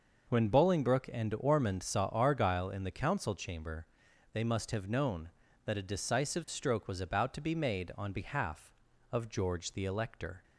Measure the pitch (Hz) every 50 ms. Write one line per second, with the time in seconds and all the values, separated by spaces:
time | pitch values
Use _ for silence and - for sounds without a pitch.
0 | _ _ _ _ _ - 123 117 113 104 98 139 165 190 185 160 127 123 127 131
1 | - - 127 120 113 107 107 107 - 139 151 151 127 104 95 95 - - - 110
2 | 98 - - 113 120 143 147 120 113 92 90 90 90 95 98 98 98 92 - -
3 | 131 151 202 190 - 117 98 - - - 87 82 78 82 80 80 80 _ _ _
4 | _ _ _ _ _ - - 107 117 117 117 110 - - 120 107 92 98 113 131
5 | 147 131 95 82 80 82 _ _ _ _ _ _ _ - 107 101 98 95 101 92
6 | - - 117 123 143 - - 180 160 - - - - 143 117 110 - - 98 90
7 | 92 - 95 101 117 127 - 151 147 160 165 160 151 127 101 92 90 - - -
8 | 101 101 92 110 92 - - 143 120 82 76 - - - _ _ _ _ _ _
9 | _ _ - 120 117 110 - - 95 90 87 85 - - - 101 95 95 95 107
10 | 113 117 - _ - 82 90 90 _ _ _